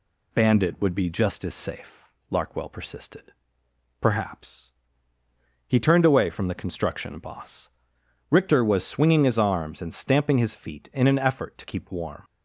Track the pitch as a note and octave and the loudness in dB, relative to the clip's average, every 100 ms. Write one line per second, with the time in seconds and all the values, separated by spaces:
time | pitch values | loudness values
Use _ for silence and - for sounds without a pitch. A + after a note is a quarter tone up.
0 | _ _ _ - A2 G#2+ F#2 D2 G2+ F2+ | _ _ _ 2 4 4 2 0 -2 0
1 | F2 E2 G#2 - F2+ - - - - - | -2 0 -2 -2 -6 -4 -4 -8 -18 -20
2 | _ _ _ F#2 D#2+ D#2+ D2+ - - - | _ _ _ -4 -4 -8 -8 -12 -12 -14
3 | - - _ _ _ _ _ _ _ _ | -16 -18 _ _ _ _ _ _ _ _
4 | A2+ G#2+ - - - - - _ _ _ | 0 0 -6 -12 -18 -18 -20 _ _ _
5 | _ _ _ _ _ _ _ B2 D3+ E3+ | _ _ _ _ _ _ _ 0 4 6
6 | E3 C#3 F#2+ - F#2 F2+ F2+ - F2+ - | 6 4 2 -2 -4 -4 -6 -2 -2 -2
7 | - D#2+ E2 - - - - _ _ _ | -10 -12 -14 -14 -14 -16 -18 _ _ _
8 | _ _ _ E3+ F#3 C3+ A2 G2 - - | _ _ _ 2 4 2 4 2 0 0
9 | D#3 D#3 C#3 A2+ G#2 F2+ D#2 D#2+ E2+ - | 2 4 2 2 2 0 -4 -8 -10 -8
10 | - C#3 C#3+ C3 A2+ - - D2+ - C3 | 0 0 2 0 0 -4 -12 -14 -12 0
11 | B2+ C3+ C3 - D#2+ - - - - F2+ | 2 2 0 -2 -12 -12 -8 -8 -6 -8
12 | D#2+ C#2+ - _ | -8 -10 -20 _